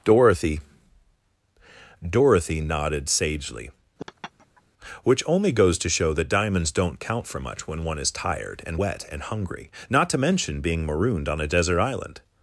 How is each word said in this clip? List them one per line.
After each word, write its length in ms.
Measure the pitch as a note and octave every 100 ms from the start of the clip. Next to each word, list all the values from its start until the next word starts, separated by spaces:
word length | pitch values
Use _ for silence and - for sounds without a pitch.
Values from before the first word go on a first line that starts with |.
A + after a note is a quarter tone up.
Dorothy 580 | - A2+ A#2+ F#2 D#2+ D2+ - _ _ _ _ _ _ _ _ _ _ - - _
dorothy 580 | E2+ G#2+ C#3 F#2+ E2 D#2+
nodded 480 | D#2 D#2 D2+ D2 C#2
sagely. 640 | - D#2+ D2+ C2+ A1+ A1+ _ _ _ - _ - _ _ _ _ _ - -
"Which 220 | - C3 C#3+
only 240 | F3+ G#3
goes 260 | B2 F#2 E2+
to 100 | F2+
show 240 | - E2
that 160 | D#2 C#2
diamonds 420 | G2+ G#2+ F#2 D#2+
don't 300 | - F2 C2
count 260 | - A2+ A#2
for 140 | C#2+
much 260 | B1+ - -
when 160 | D#2+
one 160 | E2 D2+
is 140 | C2+
tired 500 | - F2+ D2 G1+ -
and 160 | - E2+
wet 300 | G2 - -
and 100 | D2+
hungry, 480 | - A2 F#2+ - - - -
not 180 | C3 E3+
to 80 | C#3
mention 440 | C#3 F#3+ - C#2+
being 220 | E2 E2
marooned 460 | D#2 D2+ A#2 F#2 C#2+
on 100 | D2+
a 60 | D2
desert 340 | F2 E2 F2
island!" 420 | A#2+ A#2 - - _ _